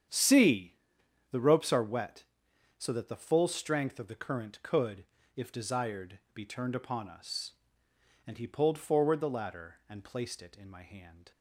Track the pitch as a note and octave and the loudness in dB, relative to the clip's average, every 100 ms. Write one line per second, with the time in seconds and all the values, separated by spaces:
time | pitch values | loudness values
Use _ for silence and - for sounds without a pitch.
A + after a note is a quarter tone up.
0 | _ - - C#4 G3+ G#2 F2+ _ _ _ | _ 0 6 8 8 4 -4 _ _ _
1 | _ _ _ C3 C3 D#3 - C3 G#2+ A#2+ | _ _ _ 0 6 6 6 0 2 -4
2 | G2+ - _ _ _ _ _ _ - A#2 | -6 -12 _ _ _ _ _ _ -6 -6
3 | - G#2+ - D#3+ E3+ - - D3+ C3+ - | -6 -12 2 4 4 -2 -2 -2 -2 -6
4 | A2 A2+ - C3 G#2+ - - D#3+ A#2 G2 | -12 -12 -6 -6 -6 -14 0 2 2 -6
5 | - _ _ - A#2+ A#2+ G#2+ B2+ A#2+ G2+ | -18 _ _ -10 -10 -8 -4 -4 -4 -6
6 | F#2 G2 _ - G2+ - B2+ B2 - A#2+ | -12 -18 _ -14 -12 -6 -4 -6 -4 -6
7 | G2 E2 - - - _ _ _ _ _ | -6 -14 -10 -10 -10 _ _ _ _ _
8 | _ _ - A2 A#2 - D#3 D#3 - D3+ | _ _ -14 -10 -10 0 0 0 2 4
9 | D3 D#3 D3+ B2 G2+ F2 E2+ - _ G#2 | 4 2 0 -4 -6 -10 -18 -20 _ -16
10 | - B2 A#2 - F2 G2+ G2 F#2 F2+ G2+ | -10 -8 -8 -10 -16 -18 -18 -18 -18 -18
11 | F2 E2+ F2 _ | -18 -20 -20 _